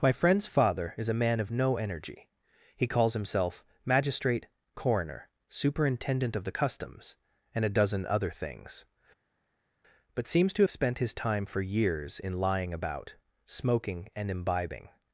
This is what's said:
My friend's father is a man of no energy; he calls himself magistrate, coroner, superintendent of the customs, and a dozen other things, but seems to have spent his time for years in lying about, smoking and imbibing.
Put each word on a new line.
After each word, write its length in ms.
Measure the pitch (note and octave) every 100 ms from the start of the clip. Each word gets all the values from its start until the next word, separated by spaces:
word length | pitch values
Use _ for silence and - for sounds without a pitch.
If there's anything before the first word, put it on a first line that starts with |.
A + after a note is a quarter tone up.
My 100 | -
friend's 360 | B2+ E3+ G3 -
father 480 | - A2 F2+ E2+ -
is 120 | A2+
a 100 | A2+
man 200 | A#2 A#2
of 120 | G2+
no 260 | A#2 C3 B2
energy; 500 | G#2+ E2+ - - - _ _ _ _
he 120 | _ B2+
calls 260 | A#2+ A2+
himself 500 | A2 G2+ G2+ F2+ - _ _
magistrate, 600 | - C3 C#3+ - B2+ A#2+ - _ _
coroner, 560 | - C3 G#2+ D#2+ B1 - _ _
superintendent 880 | - C#3+ D3 D3 B2+ - C3 B2 A2
of 80 |
the 80 | F#2
customs, 680 | - C3+ - B1+ - - - _ _ _
and 100 | A#2
a 40 | G#2+
dozen 360 | G#2 G2+ G2+
other 240 | F#2 G#2 F#2
things, 560 | - D2+ A1 - - - _ _ _ _ _ _ _ _ _ _ _ _
but 140 | - A#2
seems 240 | E3+ F#3
to 120 | -
have 100 | G3
spent 260 | - B2+ A#2+
his 160 | A#2
time 320 | - A#2 G#2
for 160 | G2 G2
years 580 | F#2+ G#2+ G#2 D#2+ D2 -
in 220 | F#2+ F2+
lying 320 | F#2+ F#2+ F2+
about, 400 | E2+ E2 C#2+ - - _ _
smoking 640 | - - B2 A#2+ G#2+ F2 G2 G#2
and 140 | G2+
imbibing. 580 | F#2 F2+ F2+ F2 A1+ - _ _